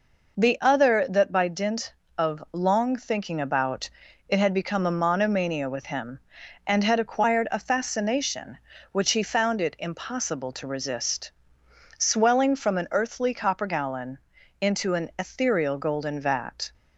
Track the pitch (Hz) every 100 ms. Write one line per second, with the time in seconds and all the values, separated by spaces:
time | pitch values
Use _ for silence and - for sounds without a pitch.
0 | _ _ _ - 240 - 254 277 269 220
1 | 185 190 196 185 180 170 208 226 - _
2 | _ - 160 156 - 170 185 208 247 254
3 | - 220 196 160 139 139 131 127 - -
4 | - - - 196 202 185 - 202 180 170
5 | 170 180 214 202 175 156 135 135 - 139
6 | 117 131 _ - - - - 202 208 233
7 | 220 - 226 226 226 214 - 254 254 220
8 | 208 262 262 - - 127 _ - - 196
9 | 190 226 208 233 226 226 160 - 170 165
10 | - 254 - 147 131 131 135 135 135 120
11 | - - - _ _ _ _ - - -
12 | - 226 226 247 269 269 214 185 175 196
13 | 226 - 254 240 208 185 202 160 139 131
14 | 127 135 _ - - _ 202 202 196 175
15 | 165 - 185 - 254 196 143 139 156 151
16 | 147 147 139 131 - - - _ _